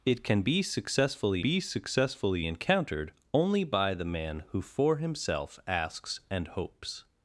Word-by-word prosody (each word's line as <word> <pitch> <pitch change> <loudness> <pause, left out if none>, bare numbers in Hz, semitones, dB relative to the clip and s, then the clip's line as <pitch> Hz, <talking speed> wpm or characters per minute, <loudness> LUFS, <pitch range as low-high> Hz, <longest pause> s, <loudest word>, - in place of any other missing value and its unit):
It 125 -2 +3
can 105 -2 +3
be 140 - +3
successfully 135 - +1
be 145 - +3
successfully 130 - 0
encountered 80 - +1 0.2
only 195 +5 +4
by 100 - +2
the 90 0 -5
man 80 -2 -4
who 95 - -3
for 150 - +2
himself 150 - -3
asks - - -2
and 90 -5 -3
hopes. - - -7
125 Hz, 140 wpm, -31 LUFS, -, 0.2 s, only